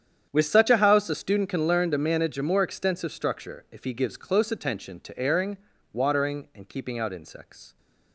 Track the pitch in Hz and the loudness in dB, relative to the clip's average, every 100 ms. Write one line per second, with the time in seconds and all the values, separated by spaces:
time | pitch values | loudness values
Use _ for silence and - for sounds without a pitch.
0 | _ _ _ 147 151 214 220 226 202 208 | _ _ _ 0 6 4 6 6 6 6
1 | 202 156 - 202 196 180 156 175 175 143 | 4 -6 0 0 0 0 2 2 2 0
2 | 151 165 165 139 147 196 185 - 190 180 | 2 2 0 -2 0 0 0 -2 -2 -2
3 | 160 - 139 - - 73 - 117 131 117 | -6 -2 -4 -4 -10 -14 -14 -10 -8 -2
4 | 123 - - 196 226 226 147 104 - 87 | -2 -4 0 0 0 -2 -4 -4 -8 -14
5 | - - 131 170 196 196 _ _ _ 117 | -14 -4 -2 0 -2 -8 _ _ _ -2
6 | 139 143 143 147 - - 98 135 131 120 | 0 0 -2 -4 -10 -18 -10 -8 -6 -4
7 | 110 90 76 - - - - _ _ _ | -4 -6 -12 -18 -20 -20 -20 _ _ _
8 | _ | _